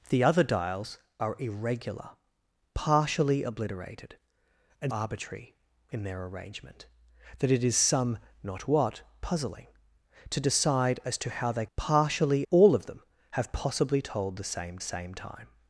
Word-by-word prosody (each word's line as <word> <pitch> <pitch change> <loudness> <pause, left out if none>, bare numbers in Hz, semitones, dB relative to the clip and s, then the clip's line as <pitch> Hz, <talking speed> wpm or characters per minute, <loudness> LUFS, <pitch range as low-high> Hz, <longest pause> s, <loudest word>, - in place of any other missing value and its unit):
The 130 -1 +3
other 175 +6 +6
dials 95 - -3 0.2
are 110 -1 -3
irregular, 115 0 -6 0.6
partially 150 -2 +2
obliterated, 105 -6 -8 0.6
and 140 -2 -3
arbitrary 110 -2 -7 0.4
in 110 - -7
their 95 -1 -7
arrangement 95 +2 -13 0.5
that 135 -1 +2
it 125 -2 +3
is 120 -2 +3
some 125 -7 +4 0.2
not 95 +4 -9
what 145 -1 +2 0.2
puzzling 140 - -5 0.6
to - - -1
decide 130 -2 +3
as 125 -2 -2
to 125 - -5
how 120 0 -2
they 115 -1 -4
partially 150 -2 +2
all 185 +1 +9
of 95 - -4
them - - -14 0.3
have - - -3
possibly 140 -1 0
told 95 -6 -5
the 100 - -9
same 85 -1 -6
same 90 0 -7
time. 90 - -14
120 Hz, 140 wpm, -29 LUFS, 100-140 Hz, 0.6 s, all